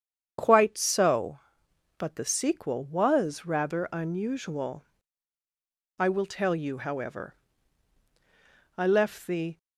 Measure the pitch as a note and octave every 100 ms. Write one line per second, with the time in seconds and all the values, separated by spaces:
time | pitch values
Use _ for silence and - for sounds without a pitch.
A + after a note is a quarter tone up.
0 | _ _ _ - - A3 G#3+ - - -
1 | F3+ B2 F2 C#3 _ _ _ _ _ _
2 | D#3+ - - - C4+ - - B2 C#3 D#3+
3 | A3+ D4+ E3 D3 E3+ D#3 D3+ E3+ F3 E3
4 | E3 F3 A3 C4 - D3 B2+ D3+ _ _
5 | _ _ _ _ _ _ _ _ _ -
6 | F#3 F#3+ G3 - F#3+ E3 C#3+ C3 C3 C#3+
7 | A#2+ B2 A#2 _ _ _ _ _ _ _
8 | _ _ _ _ _ _ _ - F#3 G#3
9 | G#3+ - - F3 E3 E3 _